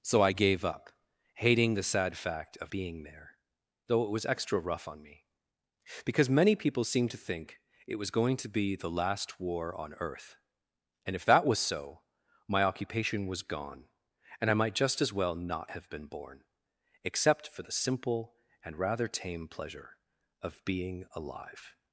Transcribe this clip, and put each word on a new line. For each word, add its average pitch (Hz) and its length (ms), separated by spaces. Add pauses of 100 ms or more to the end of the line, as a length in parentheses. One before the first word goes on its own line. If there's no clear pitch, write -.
So 107 200
I 98 80
gave 98 340
up - 300 (420)
hating 117 400
the 95 80
sad 92 340
fact 82 400
of - 160
being 85 320
there, 76 320 (520)
though 117 160
it 101 60
was 107 160
extra - 320
rough 85 300
on 78 120
me, 73 260 (800)
because 127 240
many 180 260
people 135 280
seemed 120 280
to 110 60
think 82 420 (260)
it - 100
was 101 140
going 120 260
to 120 120
be 101 280
the 90 140
last 87 500
war 85 360
on 78 180
earth; - 420 (720)
and 95 100
if - 100
that 147 180
was 123 160
so, 73 420 (460)
my 98 140
occupation 101 640
was 92 160
gone, 71 440 (540)
and 110 80
I 110 60
might 110 220
just 135 260
as 117 100
well 92 220
not 85 380
have - 180
been 76 160
born, 69 380 (600)
except - 440
for - 160
the - 80
simple 120 640 (280)
and 80 140
rather 110 300
tame 85 400
pleasure - 500 (420)
of - 260
being 92 380 (100)
alive. - 600 (180)